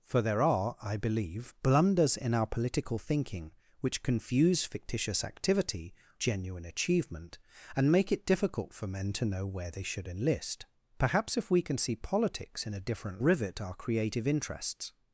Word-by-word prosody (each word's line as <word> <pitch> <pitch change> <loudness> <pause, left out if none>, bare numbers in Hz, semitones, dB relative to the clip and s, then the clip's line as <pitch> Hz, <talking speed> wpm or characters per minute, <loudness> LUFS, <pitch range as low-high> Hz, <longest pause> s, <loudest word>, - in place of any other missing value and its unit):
For 125 - +1
there 110 -2 0
are, 115 +6 +2
I 105 -1 -4
believe, 110 0 -3
blunders 155 +3 +6
in 120 -3 -2
our 110 -2 +2
political 115 0 -2
thinking 105 - -4 0.3
which 130 - -2
confuse 140 +7 +4
fictitious 110 -4 0
activity 110 - -1 0.2
genuine 95 -7 -3
achievement, 85 - -2 0.4
and 135 +2 +3
make 185 +4 +4
it - - 0
difficult 190 0 0
for 110 - -8
men 95 +1 -5
to 120 - 0
know 95 -3 -2
where 90 -3 -7
they 95 +2 -8
should 95 0 -5
enlist. 115 - -2 0.3
Perhaps - - +3
if 230 -2 -3
we 180 -1 +5
can 145 -5 -3
see 120 -1 +4
politics 205 - -2
in 105 - -6
a 100 - -8
different 105 0 -6
rivet 125 - +2
our 95 -4 -7
creative 115 +3 -2
interests. 145 -1 -1
115 Hz, 165 wpm, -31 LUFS, 95-150 Hz, 0.4 s, blunders